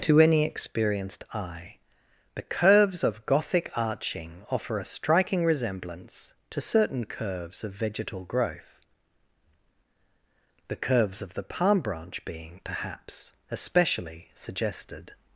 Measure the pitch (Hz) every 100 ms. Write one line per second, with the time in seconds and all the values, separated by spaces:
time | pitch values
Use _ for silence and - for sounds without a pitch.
0 | - 151 160 156 151 - - - 110 101
1 | 98 - - 110 90 85 87 - _ _
2 | _ _ _ - - - 180 208 202 180
3 | 120 - - 143 - 175 - - 113 107
4 | - - 82 85 104 123 - 107 107 -
5 | - 170 185 185 165 147 113 95 90 87
6 | 92 - - _ _ - - 220 214 131
7 | 113 - 107 92 85 - 107 95 110 104
8 | 107 98 90 123 104 78 - _ _ _
9 | _ _ _ _ _ _ _ _ _ _
10 | _ _ _ _ _ _ - - - 127
11 | 104 95 92 - - - 190 202 117 82
12 | 85 - - 80 80 90 - 90 98 -
13 | - - - _ _ 117 - 180 170 -
14 | 82 82 - - - 95 110 - - 80
15 | 82 - _